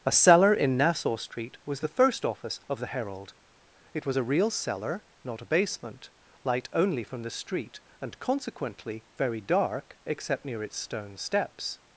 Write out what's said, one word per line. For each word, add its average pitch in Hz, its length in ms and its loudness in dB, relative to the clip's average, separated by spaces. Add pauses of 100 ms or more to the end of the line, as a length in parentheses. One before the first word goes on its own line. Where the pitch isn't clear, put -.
A - 80 0
cellar 185 400 8
in 135 260 2
Nassau 135 380 2
Street - 500 -10
was 143 160 -4
the 156 80 -2
first - 360 4
office 113 440 -4
of 131 100 -2
the 117 80 -4
"Herald." 101 460 -8 (600)
It - 140 -4
was 135 100 0
a 135 60 2
real 151 300 2
cellar, 117 520 -4 (200)
not 117 180 -8
a 117 40 -12
basement, - 680 -2 (320)
light 127 280 0
only 165 320 2
from 120 200 -8
the 117 80 -6
street, - 480 -8 (200)
and 123 200 -10
consequently 117 840 -4 (120)
very 117 240 0
dark 131 640 0
except 147 400 -4
near 117 160 -6
its 107 160 -8
stone 101 400 -8
steps. - 600 -4 (180)